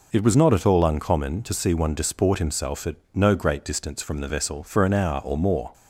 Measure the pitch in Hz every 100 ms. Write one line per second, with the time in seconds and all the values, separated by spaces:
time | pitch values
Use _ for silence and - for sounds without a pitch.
0 | _ 110 110 107 160 98 104 90 85 76
1 | - 82 69 87 117 95 98 82 80 76
2 | 76 - 95 98 78 - 69 71 - -
3 | _ - 101 95 82 71 - 76 78 69
4 | - 76 69 73 - 73 78 107 95 101
5 | 90 69 - 73 98 80 57 _